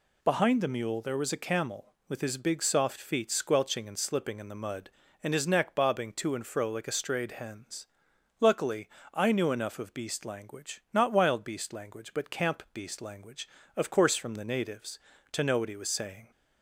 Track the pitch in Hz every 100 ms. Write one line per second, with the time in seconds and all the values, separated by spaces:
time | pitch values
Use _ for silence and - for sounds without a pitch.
0 | _ _ - 139 214 254 160 123 113 113
1 | 131 135 143 160 - 180 143 101 - _
2 | _ 139 139 131 160 160 - 151 135 -
3 | - 143 110 - - 143 131 123 107 101
4 | - 143 - 107 104 104 107 95 95 _
5 | _ _ 156 151 143 185 156 - 135 127
6 | 113 - 160 127 113 143 113 110 120 -
7 | - 127 120 - 117 104 120 - - _
8 | _ _ _ _ 226 214 135 107 107 -
9 | - - 202 208 165 123 107 - 104 -
10 | 110 - 117 101 104 131 147 - _ 208
11 | 240 202 175 120 113 107 - 110 104 107
12 | - - - - 170 - - - 95 -
13 | 110 101 101 131 - - - - 160 -
14 | 165 - 127 107 104 127 107 104 - -
15 | _ - _ - 139 123 110 101 98 -
16 | 104 98 113 _ _ _